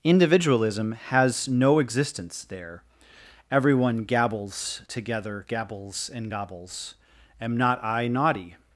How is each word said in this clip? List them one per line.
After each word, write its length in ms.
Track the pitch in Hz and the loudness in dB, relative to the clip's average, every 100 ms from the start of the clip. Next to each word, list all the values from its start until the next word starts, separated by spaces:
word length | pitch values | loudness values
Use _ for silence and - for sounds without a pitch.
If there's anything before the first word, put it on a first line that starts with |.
Individualism 880 | 160 185 170 185 160 120 110 101 110 117 - | 6 6 6 4 4 4 2 0 -4 -6 0
has 380 | 131 131 117 - | 4 4 2 -2
no 300 | 127 135 156 | 2 4 4
existence 680 | 123 117 147 - 87 - - | 2 -2 -2 -6 -12 -14 -14
there; 320 | 95 85 85 _ _ _ - - - _ | -14 -14 -16 _ _ _ -20 -20 -20 _
everyone 480 | 139 139 135 123 113 | 2 4 4 2 0
gabbles 800 | 107 120 117 110 101 - - - - | 0 0 0 -2 -8 -10 -10 -12 -10
together, 560 | 123 104 113 104 101 - | -10 -6 -6 -6 -12 -6
gabbles 640 | 113 107 104 98 95 - | -6 -6 -10 -10 -10 -10
and 180 | 123 110 | -10 -8
gobbles: 640 | 107 98 90 90 - - - _ _ _ _ | -8 -8 -12 -14 -16 -16 -18 _ _ _ _
am 160 | 117 120 | -6 0
not 260 | 123 123 | 0 0
I 240 | 110 113 120 | -2 -2 -2
naughty? 500 | 123 156 113 87 85 _ | 0 0 -2 -8 -20 _